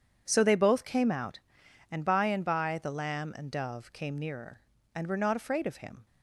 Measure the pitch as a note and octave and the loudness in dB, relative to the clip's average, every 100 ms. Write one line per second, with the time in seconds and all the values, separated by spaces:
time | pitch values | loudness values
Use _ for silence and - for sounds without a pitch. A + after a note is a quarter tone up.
0 | _ _ - - G#3+ G3+ G3 B3 - B3+ | _ _ 0 4 6 6 6 4 0 0
1 | B3 D3 A2+ - _ _ - - _ D#3+ | 2 0 -4 -10 _ _ -20 -20 _ -4
2 | D#3 F#3+ G#3+ G3+ F3 D#3+ D#3+ D#3+ D3 C#3+ | 2 2 2 0 0 0 0 -2 -4 -4
3 | D3+ D3 D#3 - D3 C#3+ C3 A#2+ - - | -4 -4 -6 -8 -6 -4 -4 -8 -14 -8
4 | D3+ C#3+ D#3 C3 A#2 - _ _ _ E3 | -6 -4 -6 -8 -12 -18 _ _ _ -8
5 | E3 G3 G#3 A3+ - C#4+ A#3 - - - | -4 0 0 0 -2 -2 -2 -6 -14 -16
6 | - _ | -20 _